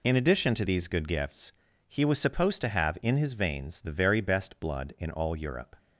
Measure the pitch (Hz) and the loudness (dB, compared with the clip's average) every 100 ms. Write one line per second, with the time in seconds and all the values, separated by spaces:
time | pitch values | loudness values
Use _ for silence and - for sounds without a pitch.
0 | 123 127 135 190 131 113 101 90 85 87 | 4 4 4 4 4 2 2 0 0 -2
1 | 76 80 71 - - _ _ _ _ - | 0 -2 -2 -6 -14 _ _ _ _ 0
2 | 147 143 135 - 185 - 120 101 78 - | 2 2 2 2 0 0 -2 2 0 0
3 | 113 139 147 117 90 71 69 - 82 71 | 0 0 0 -2 -2 -2 -8 -8 -8 0
4 | 95 107 98 95 - - 82 67 69 - | 2 2 2 0 -2 -6 -6 -4 -8 -8
5 | 82 - 80 80 76 62 62 - _ | -8 -4 -4 -2 -6 -8 -12 -20 _